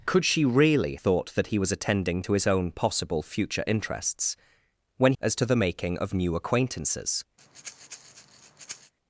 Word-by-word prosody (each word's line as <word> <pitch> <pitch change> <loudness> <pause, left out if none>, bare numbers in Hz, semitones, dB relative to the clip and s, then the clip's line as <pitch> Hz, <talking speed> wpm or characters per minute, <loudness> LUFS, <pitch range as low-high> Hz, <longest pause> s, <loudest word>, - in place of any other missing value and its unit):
Could 185 -2 +2
she 160 -2 +4
really 140 - +4
thought - - -1
that - - 0
he 105 - -1
was 95 -2 +1
attending 95 -4 -1
to 100 - -4
his 100 +1 +3
own 95 -4 +1
possible - - 0
future - - -4
interests 105 0 -1 0.6
when 130 +1 +5
as 110 +1 +2
to 125 - +1
the 125 - +2
making 90 -4 -1
of 100 - -5
new 90 -3 -1
acquaintances? 120 - -1
105 Hz, 145 wpm, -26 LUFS, 90-125 Hz, 0.6 s, when